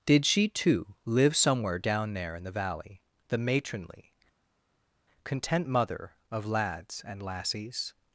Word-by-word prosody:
Did 145 Hz, -1 st, +7 dB
she 205 Hz, +6 st, +6 dB
too 170 Hz, -, +1 dB
live 130 Hz, +6 st, +5 dB
somewhere 120 Hz, -, +4 dB
down 105 Hz, +2 st, -1 dB
there 90 Hz, -4 st, -6 dB
in 85 Hz, +2 st, -12 dB
the 95 Hz, -, -9 dB
valley, 95 Hz, 0 st, -6 dB, 0.3 s
the 120 Hz, -, 0 dB
matronly, 120 Hz, -7 st, -3 dB, 1.1 s
content 165 Hz, +5 st, -1 dB
mother 125 Hz, -3 st, -1 dB, 0.2 s
of 110 Hz, -2 st, -5 dB
lads 105 Hz, -7 st, -3 dB
and 100 Hz, 0 st, -11 dB
lassies? 100 Hz, +5 st, -4 dB
110 Hz, 135 wpm, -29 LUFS, 95-130 Hz, 1.1 s, Did